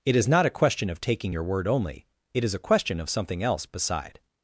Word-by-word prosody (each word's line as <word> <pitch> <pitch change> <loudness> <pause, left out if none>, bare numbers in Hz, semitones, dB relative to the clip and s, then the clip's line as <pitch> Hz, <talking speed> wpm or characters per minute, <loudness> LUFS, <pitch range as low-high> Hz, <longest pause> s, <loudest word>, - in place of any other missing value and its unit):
'It 130 -2 +3
is 120 -1 +4
not 170 +6 +6
a - - -3
question 135 - +2
of 85 -1 -8
taking 110 -5 -2
your 80 -2 -4
word 95 +2 -2
only, 130 -6 -1 0.3
it 125 - +1
is 115 -4 0
a 100 - -7
question 210 - +2
of 75 - -7
something - - -3
else - - 0
beside. - - -4
110 Hz, 245 wpm, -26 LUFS, 95-135 Hz, 0.3 s, not